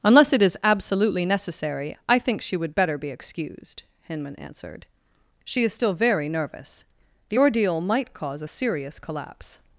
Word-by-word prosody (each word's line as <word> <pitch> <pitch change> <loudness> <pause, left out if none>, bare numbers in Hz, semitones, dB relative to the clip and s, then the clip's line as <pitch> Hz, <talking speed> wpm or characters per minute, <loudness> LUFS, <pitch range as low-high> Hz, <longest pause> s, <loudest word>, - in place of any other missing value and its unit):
"Unless 280 +7 +9
it 265 - +5
is 190 -3 +5
absolutely 200 -2 +2
necessary, 165 -7 -3
I 240 - +8
think 245 -3 -2
she 185 - -3
would 165 -3 -5
better 160 -4 +2
be 145 0 -7
excused," 130 - -10 0.2
Hinman 145 -3 -9
answered. - - -14 0.6
"She 250 -2 0
is 225 - 0
still 225 -5 +1
very 195 -6 +2
nervous. 155 -2 -6 0.5
The 230 +5 +2
ordeal 220 -12 +3
might 230 +8 -1
cause 145 0 -8
a 155 - -8
serious 150 - -4
collapse." 150 -3 -10
185 Hz, 160 wpm, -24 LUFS, 155-225 Hz, 0.6 s, Unless